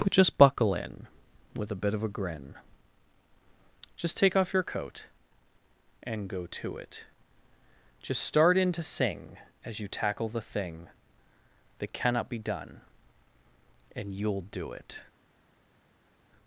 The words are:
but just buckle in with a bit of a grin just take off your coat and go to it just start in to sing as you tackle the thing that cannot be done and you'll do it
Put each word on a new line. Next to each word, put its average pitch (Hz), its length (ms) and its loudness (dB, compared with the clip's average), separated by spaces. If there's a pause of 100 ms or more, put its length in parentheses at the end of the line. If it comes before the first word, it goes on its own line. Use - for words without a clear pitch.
but - 100 2
just - 280 6
buckle 120 340 8
in - 320 -6 (500)
with 107 160 -4
a 95 100 -4
bit 104 120 2
of 107 100 -2
a 110 40 -2
grin 82 480 -6 (1400)
just - 200 -2
take 190 180 4
off 190 160 4
your 185 120 2
coat - 420 -6 (960)
and 107 260 -6
go 92 220 -6
to - 260 -6
it - 280 -12 (960)
just - 220 -2
start 170 340 6
in 185 140 4
to 170 100 -4
sing 92 540 -2 (280)
as 113 160 -8
you 104 80 -4
tackle 107 440 -2
the 113 100 -2
thing 85 480 -6 (920)
that 104 120 -6
cannot 120 380 0
be 117 80 -4
done 90 420 -6 (1120)
and 101 200 -6
you'll 101 260 0
do 87 320 -6
it - 300 -8 (1400)